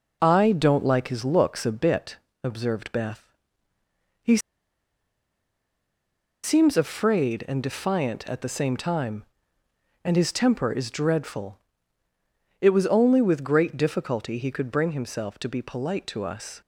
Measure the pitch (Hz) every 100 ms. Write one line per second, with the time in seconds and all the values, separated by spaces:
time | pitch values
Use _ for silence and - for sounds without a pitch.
0 | _ _ 165 180 220 175 147 143 135 127
1 | 127 123 127 170 98 - 123 110 165 110
2 | - - _ _ 131 110 120 110 - 117
3 | 110 110 _ _ _ _ _ _ _ _
4 | _ _ - 226 - _ _ _ _ _
5 | _ _ _ _ _ _ _ _ _ _
6 | _ _ _ _ - 311 320 175 143 -
7 | 214 208 131 113 - 135 127 - 190 190
8 | 127 - - 127 127 - 139 127 - 170
9 | 120 107 - _ _ _ _ _ _ _
10 | 180 170 170 - 254 233 123 - 123 -
11 | 151 160 139 - 98 98 _ _ _ _
12 | _ _ _ _ _ _ 196 196 185 214
13 | 247 262 214 156 135 151 165 131 151 -
14 | - 117 - 117 131 - 131 147 165 147
15 | 120 - 104 - 127 127 - 123 143 202
16 | - 110 92 95 - -